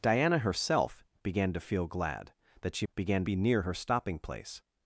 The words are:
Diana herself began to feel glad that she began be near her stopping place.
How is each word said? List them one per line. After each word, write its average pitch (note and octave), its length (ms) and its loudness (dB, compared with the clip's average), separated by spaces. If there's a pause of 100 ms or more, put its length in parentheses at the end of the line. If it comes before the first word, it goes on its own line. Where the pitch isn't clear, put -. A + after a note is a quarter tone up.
Diana C#3+ 380 4
herself G#2+ 640 0 (180)
began F#2+ 320 0
to E2+ 60 -2
feel F#2 260 -2
glad D#2+ 480 -4 (280)
that - 140 -4
she - 180 -2
began F#2+ 320 0
be G2+ 120 0
near G#2+ 260 4
her F2 140 -2
stopping G2+ 460 -2
place. - 420 -12 (240)